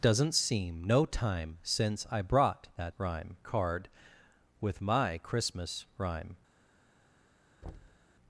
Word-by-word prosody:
Doesn't 130 +6 +6
seem 95 - +2
no 120 - +6
time 85 - -3
Since 105 +4 0
I 110 -3 -1
brought 90 - +3
that 85 -1 -7
rhyme 90 +1 -5
card 90 -5 -2 0.7
With 95 -3 -3
my 100 -5 +2
Christmas 90 -8 -2
rhyme. - - -5
100 Hz, 100 wpm, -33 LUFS, 85-115 Hz, 0.7 s, Doesn't